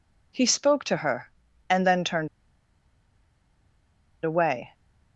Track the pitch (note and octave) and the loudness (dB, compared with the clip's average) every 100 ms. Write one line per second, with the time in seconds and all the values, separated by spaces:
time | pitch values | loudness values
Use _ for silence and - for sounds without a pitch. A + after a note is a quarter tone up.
0 | _ _ _ - B3 - C#4+ D4 - D#3+ | _ _ _ -2 0 2 2 0 0 -2
1 | D3+ A#2+ - _ _ _ _ F#3 F#3 F3+ | -2 -4 -8 _ _ _ _ 2 2 2
2 | E3+ E3+ D#3 _ _ _ _ _ _ _ | 0 -4 -6 _ _ _ _ _ _ _
3 | _ _ _ _ _ _ _ _ _ _ | _ _ _ _ _ _ _ _ _ _
4 | _ _ D#3+ E3 D#3+ B2 - _ _ _ | _ _ -2 0 0 -2 -8 _ _ _
5 | _ | _